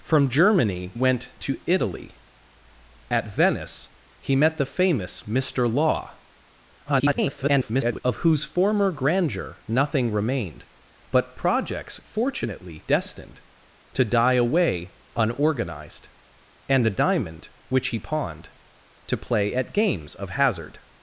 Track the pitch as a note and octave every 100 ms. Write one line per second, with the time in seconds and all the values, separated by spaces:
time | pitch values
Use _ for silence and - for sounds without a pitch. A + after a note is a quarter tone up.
0 | - D#3 C3+ B2 F#3+ G3+ A2 F2+ F2+ A#2
1 | C3 B2 - - - C3+ - F3+ A2+ -
2 | - - - _ _ _ - - - -
3 | - A#2+ G#2 G#2+ F#3+ G#2+ D#2 - - -
4 | _ _ - C3+ D#3 D#3+ - - F#3+ C3+
5 | F2+ - G#2+ A#2+ - - A#2+ A#2+ D#3 E2
6 | - - _ _ _ _ _ _ - C#3
7 | C#3+ C#3+ F3+ - C3 C#3 - A2 A#2+ A2+
8 | B2+ A#2 E3 D#3 - - G3 G#3+ G3 D3
9 | C3+ F#3 E3 G2 C#2 - - A#2 C#3+ C#3
10 | A#2+ G#2 G#2+ C3+ F#2+ A#1+ - - _ _
11 | - B2+ - - F3 A#3+ G3+ E2+ - -
12 | - - C4 - A#2 F2+ F2+ D#2 - D3+
13 | - - C2+ - - _ _ _ _ -
14 | A2+ A#2 B2 B2+ A#2+ D#3 E3 F2+ F2+ -
15 | _ - A2 A#2+ D3+ C#3 E2+ D2+ D2+ -
16 | - _ _ _ _ _ - C3+ A2+ G2
17 | D3+ F#3 F2+ D#2+ - - - C3 - A2
18 | - D#3 G2+ D2+ - - _ _ _ _
19 | - A#2 - A2+ G2+ A#2+ - G3 A3 F#2+
20 | D2+ - G2 C3 C#3 F#2 D#2 - - _